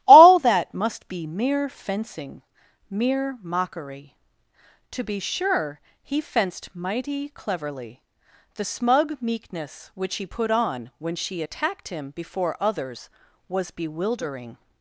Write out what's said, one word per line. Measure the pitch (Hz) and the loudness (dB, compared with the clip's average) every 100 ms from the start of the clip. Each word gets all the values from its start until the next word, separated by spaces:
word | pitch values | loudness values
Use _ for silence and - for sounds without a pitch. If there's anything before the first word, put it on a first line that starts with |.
| - | 12
All | 294 339 370 | 12 12 10
that | 247 190 - | 4 2 0
must | 180 220 - _ | -4 -4 -4 _
be | 180 156 | -8 -6
mere | 175 254 285 285 | -4 -2 -2 -4
fencing, | - - 196 220 - 139 139 _ _ _ _ _ | -8 -6 -6 -6 -10 -12 -14 _ _ _ _ _
mere | 196 247 269 269 254 | -4 -2 -2 -4 -8
mockery. | 175 175 180 175 139 139 143 _ _ _ _ _ - _ _ | -6 -4 -4 -6 -12 -14 -18 _ _ _ _ _ -20 _ _
To | - | -8
be | 214 202 | -6 -6
sure, | - - 381 302 151 147 _ _ | -6 -4 -2 -2 -2 -10 _ _
he | - 285 | -6 -6
fenced | - 240 190 - - | -2 -2 -2 -6 -14
mighty | 175 180 226 269 285 285 | -10 -6 -6 -6 -8 -8
cleverly. | - - 180 147 139 117 - _ _ _ _ _ | -10 -6 -6 -6 -8 -12 -16 _ _ _ _ _
The | - | -8
smug | 202 - 240 269 311 294 | -8 -2 2 2 2 -4
meekness | 233 226 - 175 147 - - | -4 -6 -6 -8 -8 -12 -20
which | - 190 - | -8 -8 -6
he | |
put | 190 - 220 | -8 -4 0
on | 220 214 127 117 _ | 0 0 -4 -10 _
when | 160 | -8
she | 160 - 180 | -6 -8 -8
attacked | 151 - 311 403 - | -8 -4 -4 -4 -10
him | 170 139 | -10 -10
before | 147 165 190 175 - | -12 -10 -4 -4 -2
others | 208 185 131 120 - _ _ _ _ | -2 -2 -8 -10 -18 _ _ _ _
was | 185 180 | -6 -6
bewildering. | - 160 156 202 233 160 135 120 120 _ _ | -8 -8 -4 -4 -4 -6 -8 -12 -18 _ _